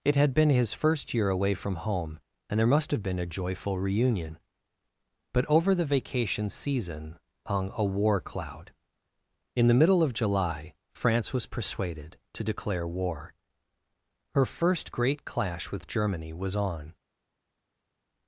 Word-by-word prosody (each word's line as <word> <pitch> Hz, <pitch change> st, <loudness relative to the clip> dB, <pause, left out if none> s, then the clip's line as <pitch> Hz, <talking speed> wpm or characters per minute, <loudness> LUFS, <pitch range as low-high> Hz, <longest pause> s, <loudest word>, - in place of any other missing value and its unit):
It 145 Hz, -, +3 dB
had 140 Hz, -1 st, +4 dB
been 155 Hz, +2 st, +5 dB
his 125 Hz, -6 st, +3 dB
first 155 Hz, -1 st, +1 dB
year 110 Hz, -4 st, +2 dB
away 100 Hz, +1 st, +1 dB
from 100 Hz, 0 st, -4 dB
home, 85 Hz, -4 st, -4 dB, 0.3 s
and 105 Hz, -, 0 dB
there 115 Hz, +4 st, +4 dB
must 150 Hz, +1 st, +3 dB
have 145 Hz, -8 st, -1 dB
been 95 Hz, -2 st, -2 dB
a 85 Hz, -1 st, -4 dB
joyful 95 Hz, +1 st, -3 dB
reunion. 95 Hz, -4 st, 0 dB, 0.9 s
But 125 Hz, 0 st, +2 dB
over 165 Hz, +6 st, +4 dB
the 175 Hz, -2 st, 0 dB
vacation 125 Hz, -7 st, 0 dB
season 85 Hz, -, -2 dB, 0.3 s
hung 95 Hz, -1 st, -2 dB
a 110 Hz, -, +1 dB
war 100 Hz, +1 st, +2 dB
cloud. -, -, -9 dB, 0.8 s
In 120 Hz, -1 st, +5 dB
the 120 Hz, 0 st, +6 dB
middle 175 Hz, +5 st, +6 dB
of 150 Hz, -6 st, +2 dB
July, 95 Hz, -9 st, -1 dB, 0.2 s
France 120 Hz, +2 st, +1 dB
was 125 Hz, -2 st, +1 dB
persuaded 85 Hz, -7 st, -3 dB, 0.2 s
to -, -, -5 dB
declare 100 Hz, -5 st, -3 dB
war. 85 Hz, -3 st, -5 dB, 1.0 s
Her 135 Hz, -, +4 dB
first 175 Hz, +5 st, 0 dB
great 135 Hz, +4 st, -1 dB
clash 85 Hz, -3 st, -3 dB
with -, -, -7 dB
Germany 85 Hz, -7 st, -2 dB
was 95 Hz, +3 st, -4 dB
on. 85 Hz, -6 st, -3 dB
105 Hz, 150 wpm, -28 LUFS, 90-125 Hz, 1.0 s, the